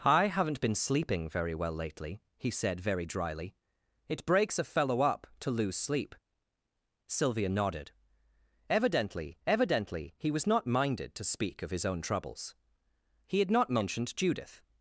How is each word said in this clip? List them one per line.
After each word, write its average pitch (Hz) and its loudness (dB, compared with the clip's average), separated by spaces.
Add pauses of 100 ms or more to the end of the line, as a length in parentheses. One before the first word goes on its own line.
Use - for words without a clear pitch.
"I 165 6
haven't 170 0
been 113 2
sleeping 101 0
very 85 0
well 82 -2
lately," 80 -6 (180)
he 127 -2
said 92 -2
very 92 0
dryly. 82 -4 (540)
"It - -6
breaks 196 2
a 170 -2
fellow 131 0
up 139 0 (140)
to 139 -2
lose 110 0
sleep." - -4 (880)
Sylvia 113 0
nodded. 95 0 (760)
Evidently 131 0
evidently 135 0
he 151 0
was 151 -2
not 220 2
minded 123 0
to - -10
speak - -4
of 85 -6
his 92 -2
own 90 0
troubles. - -6 (720)
He 190 0
had 190 2
not 233 4
mentioned 117 0
Judith. - -2 (200)